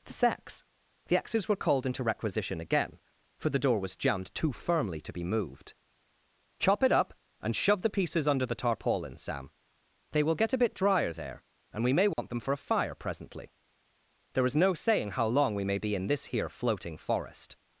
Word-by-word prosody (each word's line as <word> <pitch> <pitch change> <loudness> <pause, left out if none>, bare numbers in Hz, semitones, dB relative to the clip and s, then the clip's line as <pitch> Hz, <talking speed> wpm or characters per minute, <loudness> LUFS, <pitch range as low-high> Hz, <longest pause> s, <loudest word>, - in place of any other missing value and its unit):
The - - -6
sex - - +2 0.4
the - - +4
axes 225 -2 -1
were 210 - +3
called 135 -7 +1
into 130 0 -2
requisition 110 -6 -1
again, 80 - 0 0.4
for - - -1
the 140 - 0
door 125 -6 +3
was 95 -1 -3
jammed 95 -3 0
too 155 -4 0
firmly 115 - -1
to - - -6
be 85 -1 -6
moved. 100 -1 -4 0.8
"Chop 200 +6 +3
it 260 - +6
up, - - +3 0.3
and - - -1
shove 205 -2 +4
the 225 - +2
pieces 170 -6 +1
under 135 -3 +2
the 120 -1 -3
tarpaulin, 115 0 -1
Sam; 70 -1 -4 0.6
they 150 -1 +3
will 160 +2 +2
get 225 +6 +1
a - - +4
bit 240 -3 +2
drier 195 - +2
there, 70 -5 -10 0.3
and 110 - -3
we 125 - +3
may 185 +9 +5
want 205 - -3
them 120 - -3
for 135 +4 -1
a - - -3
fire - - -1
presently; - - -8 0.8
there 130 0 +2
is 130 +2 +2
no 185 +5 +5
saying 170 - +3
how 115 0 0
long 130 0 +3
we 100 -1 -2
may 100 0 0
be 105 0 -2
in 95 0 -3
this 145 -2 +2
here - - -2
floating - - -3
forest. - - -3
130 Hz, 200 wpm, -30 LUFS, 105-170 Hz, 0.8 s, it